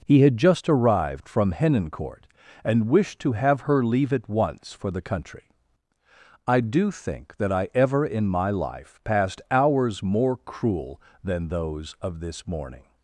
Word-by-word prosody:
He 140 -1 +8
had 140 -4 +7
just 180 +9 +4
arrived 105 - +2
from 100 -2 +1
Henencourt 130 - -2 0.4
and 110 0 +2
wished 190 +8 +3
to 145 -5 -1
have 135 +4 +2
her 140 -2 +2
leave 125 +4 +1
at 120 -7 -2
once 110 +1 -2
for - - -6
the - - -6
country. - - -8 1.0
I 125 0 +5
do 160 - +1
think 185 - -10
that 100 -3 -1
I 95 +1 0
ever 135 +3 +3
in 110 -6 -2
my 90 +1 0
life 95 -4 -6
passed 100 -3 0
hours 130 -6 +3
more 115 +6 +1
cruel - - -5 0.2
than 90 -3 -4
those 80 -2 -6
of 90 -5 -7
this 85 -1 -10
morning. 75 -7 -9
110 Hz, 160 wpm, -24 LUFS, 95-135 Hz, 1.0 s, He